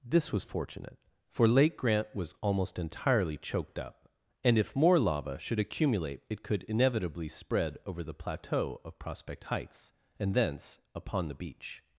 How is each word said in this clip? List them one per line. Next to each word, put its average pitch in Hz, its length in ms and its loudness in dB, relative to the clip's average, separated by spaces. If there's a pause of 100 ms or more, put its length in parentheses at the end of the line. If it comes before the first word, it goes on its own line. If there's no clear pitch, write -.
This 143 300 2
was 98 100 0
fortunate, - 540 -8 (320)
for 117 180 4
Lake 139 300 6
Grant 107 380 0
was 90 240 -4
almost 98 380 0
entirely 90 580 0
choked - 420 -6
up, 64 300 -10 (380)
and 117 120 6
if - 160 0
more 165 240 6
lava 76 400 0
should 107 220 -2
accumulate 98 680 0
it 104 120 -6
could 101 220 -2
inevitably 104 640 0
spread 82 580 -2
over 87 160 -6
the 76 120 -8
plateau 80 720 -4
of - 120 -12
Prospect - 460 -10
Heights, - 480 -8 (260)
and 101 160 -2
thence 87 460 -2 (160)
upon 90 320 -4
the 71 60 -6
beach. - 500 -12 (160)